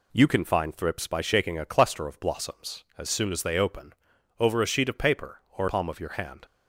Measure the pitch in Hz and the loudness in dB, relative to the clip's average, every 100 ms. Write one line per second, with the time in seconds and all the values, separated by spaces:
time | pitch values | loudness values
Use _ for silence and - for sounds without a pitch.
0 | _ - 147 113 85 87 78 - 85 - | _ 4 4 4 2 0 0 -2 -2 -2
1 | - 82 82 107 87 82 76 - 131 - | -4 -4 2 2 0 -6 0 4 4 2
2 | 76 - 87 - - - - - _ - | -10 -4 -4 -4 -8 -10 -14 -14 _ -12
3 | 80 - 104 87 87 85 98 - - _ | -6 -2 -2 -2 -2 2 0 -2 -20 _
4 | _ _ _ _ 117 113 107 - 127 - | _ _ _ _ 0 2 0 0 -2 0
5 | 147 143 71 - _ - 95 101 85 78 | 0 0 -6 -18 _ -4 -2 0 -2 -6
6 | 80 - 80 65 - _ | -8 -8 -10 -14 -20 _